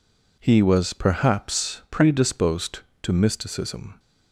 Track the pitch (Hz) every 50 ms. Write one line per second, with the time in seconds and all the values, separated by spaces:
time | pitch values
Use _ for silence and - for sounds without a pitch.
0 | _ _ _ _ _ _ _ _ - - 117 110 101 95 92 90 87 - - _
1 | - 101 90 - - 135 101 98 _ - - - - - - - _ _ - -
2 | 156 156 147 131 131 - - - 92 82 80 87 - - - - _ _ _ _
3 | - - 92 87 101 107 - - - - - - - - - - - 101 - _
4 | _ _ _ _ _ _